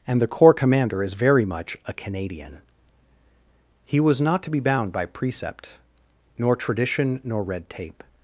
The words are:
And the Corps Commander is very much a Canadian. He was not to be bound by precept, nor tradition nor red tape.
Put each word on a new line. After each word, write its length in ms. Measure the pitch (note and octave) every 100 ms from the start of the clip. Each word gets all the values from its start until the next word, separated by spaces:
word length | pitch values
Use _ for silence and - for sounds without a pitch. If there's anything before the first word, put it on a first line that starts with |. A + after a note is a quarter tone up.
| -
And 140 | B2
the 60 | A#2
Corps 260 | - D#3+
Commander 500 | D#3+ C3 C3+ A#2+ G2
is 100 | G2
very 320 | F#2+ B2 C#3
much 320 | G2+ E2 E2+ -
a 80 | -
Canadian. 640 | - - G2 F#2+ E2 C#2 C#2+ _ _ _ _ _ _ _ _ _ _ _ _
He 140 | _ C#3+
was 220 | D#3 C3+
not 200 | D3 F#3
to 60 | E3+
be 100 | D3+
bound 320 | C3 A#2 G#2
by 140 | F2+
precept, 760 | F2 - B2+ - D#2+ - - - _ _ _ _ _ -
nor 180 | A#2+ B2
tradition 640 | - G#2+ B2 - C3+ B2+
nor 200 | B2 A2
red 240 | F#2+ F#2 E2+
tape. 340 | - E2+ - - _